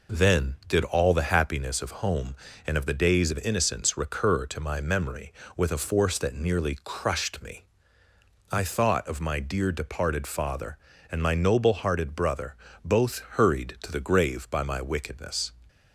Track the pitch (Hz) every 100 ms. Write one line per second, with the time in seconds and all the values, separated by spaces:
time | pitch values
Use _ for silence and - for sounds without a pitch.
0 | - 78 95 85 67 67 - 85 - 85
1 | 90 82 76 87 80 71 65 65 67 -
2 | 101 80 64 65 - - - 76 71 71
3 | 85 90 82 76 110 104 - - - -
4 | 73 - 107 73 65 - 76 73 73 95
5 | 73 - - - - - 87 80 - 101
6 | 98 - 69 69 82 87 76 71 - -
7 | 107 - - - - - _ _ _ _
8 | _ _ _ _ _ 101 95 - 117 78
9 | - 76 80 73 69 98 95 82 73 -
10 | 87 73 71 - 73 67 55 - _ -
11 | - 80 82 82 90 120 113 104 98 87
12 | 76 73 82 67 65 - - - 85 104
13 | 123 - - - 104 67 64 - - 71
14 | 67 92 76 64 - 76 69 67 65 76
15 | - - 50 - - - - _ _